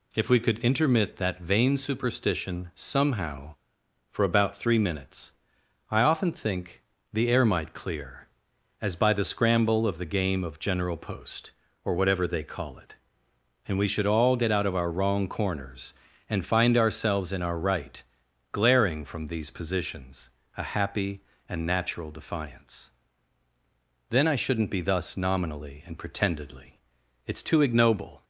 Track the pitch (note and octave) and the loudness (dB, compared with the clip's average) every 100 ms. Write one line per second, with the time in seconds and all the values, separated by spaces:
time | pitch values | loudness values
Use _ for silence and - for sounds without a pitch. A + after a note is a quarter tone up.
0 | _ - A2 B2 A#2+ G#2+ A#2+ - D3+ A#2+ | _ -4 4 4 4 2 0 2 4 4
1 | G#2+ - F#2 F2+ E2+ G2+ B2+ C#3 - C#3 | 2 0 -4 -2 0 2 4 2 -2 -2
2 | B2 - G#2 F2 - F2+ F2 - - C#3 | -2 -2 -2 -2 -4 -6 -8 -8 -2 2
3 | C#3+ A2+ D#2+ C#2 C#2+ - _ _ _ _ | 2 0 -4 -6 -12 -18 _ _ _ _
4 | _ - G2 G2+ G2+ - A#2 A2+ G2 D2+ | _ 0 4 4 2 0 2 2 2 -2
5 | C#2 - - _ _ _ _ _ _ A2 | -10 -16 -16 _ _ _ _ _ _ 2
6 | B2+ D#3+ F3+ - A2 F#2 F2+ - _ _ | 2 2 -2 -2 -4 -4 -6 -18 _ _
7 | _ G#2+ A#2 B2 A#2+ F2 D#2+ - - D#2 | _ -2 2 4 4 2 -2 -8 -6 -6
8 | C#2 - - _ _ _ _ _ G#2 E2+ | -8 -16 -20 _ _ _ _ _ -6 2
9 | G#2+ G#2 G2 - A2+ A#2 A2+ A2 A2 E2+ | 2 2 0 2 4 4 4 2 0 -2
10 | E2+ F#2+ F#2+ F#2+ F2 D#2 - F#2 F2+ E2 | -2 0 0 0 -4 -4 -2 0 -2 -4
11 | - F#2+ - - - _ _ _ G2 F2 | -8 -12 -12 -14 -16 _ _ _ -4 2
12 | F#2+ F#2 F2 E2 D2+ - D#2 B1+ - - | 2 2 0 -2 -4 -8 -8 -10 -20 -20
13 | _ _ _ _ _ _ - F#2+ G#2 - | _ _ _ _ _ _ -4 0 0 2
14 | G2+ A2 B2 B2+ A2+ G#2 G2+ F2+ F2 E2+ | 2 4 4 2 2 2 0 0 -2 0
15 | G2 G2+ F#2+ - G2+ D#2+ C2 C2 - - | 0 0 -2 -2 -2 -2 -8 -14 -16 -18
16 | _ _ _ G#2 - A2+ A#2+ A#2+ A2 - | _ _ _ -4 0 2 4 4 2 0
17 | G#2+ G2+ F2 F#2 F2 E2+ F#2 F2+ C#2+ - | 0 0 -2 -2 -2 0 0 -2 -4 -18
18 | _ _ _ _ _ G2+ A2+ B2+ G2+ D#2 | _ _ _ _ _ 0 4 4 2 -2
19 | D2+ E2 D#2 E2 D2+ - D#2+ F#2 D#2+ - | -8 -8 -6 -6 -8 -8 -4 -2 -4 -10
20 | C2 - - _ _ - E2 G#2 G2+ G#2+ | -16 -18 -20 _ _ -10 -6 -2 -2 -2
21 | G2 G2 _ _ _ E2+ E2 F#2 F2+ - | -4 -6 _ _ _ -4 -2 -2 -2 -8
22 | D#2 D#2+ - E2+ D2+ - - - - _ | -10 -12 -8 -8 -8 -12 -16 -16 -16 _
23 | _ _ _ _ _ _ _ _ _ _ | _ _ _ _ _ _ _ _ _ _
24 | _ A#2 D#3 C#3+ - A#2 G#2 F#2+ F2 F#2 | _ 2 2 0 0 0 0 0 0 0
25 | - - F#2 F#2+ E2+ D2+ D2 C#2+ - D#2+ | 0 -2 0 0 0 -4 -10 -14 -12 -10
26 | E2 - G2+ D#2 D2 C2+ - _ _ _ | -10 0 0 0 -6 -14 -20 _ _ _
27 | _ _ - - - D#3 C#3+ A#2 A#2 G#2 | _ _ -8 -6 2 4 4 6 4 4
28 | - - | -4 -14